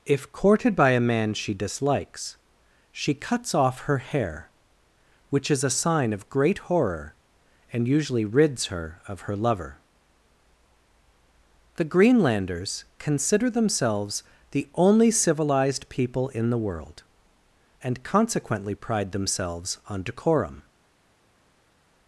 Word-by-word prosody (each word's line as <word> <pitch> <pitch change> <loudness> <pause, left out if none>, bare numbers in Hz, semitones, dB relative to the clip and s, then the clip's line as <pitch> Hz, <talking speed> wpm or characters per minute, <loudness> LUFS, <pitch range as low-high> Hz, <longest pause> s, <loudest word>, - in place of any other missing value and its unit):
If 140 -1 -1
courted 215 +3 +4
by 140 -6 +6
a 125 - +4
man 115 -3 +1
she 105 - -3
dislikes, 115 +6 -3 0.5
she 150 - -2
cuts 240 - -4
off 130 -5 +2
her 145 -2 0
hair, 125 - -5 0.8
which 140 +2 0
is 145 -2 +2
a 140 - +2
sign 135 -2 +2
of 105 +1 -8
great 145 +8 +2
horror, 85 - -2 0.6
and 120 0 -2
usually 135 -5 +1
rids 135 +4 +3
her 85 -1 -9
of 100 -3 -12
her 105 - -6
lover. 105 -5 -2 2.0
The 170 - -1
Greenlanders 140 - +3
consider 155 - +1
themselves 120 - 0 0.3
the 140 -1 -3
only 210 +7 +6
civilized 145 -9 +2
people 130 0 -3
in 115 -3 -2
the 120 - 0
world, 80 -10 -7 0.8
and 125 0 -5
consequently 155 - 0
pride 100 -2 -4
themselves 95 -2 -3
on 100 -2 -7
decorum. 90 - -2
130 Hz, 115 wpm, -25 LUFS, 105-155 Hz, 2.0 s, by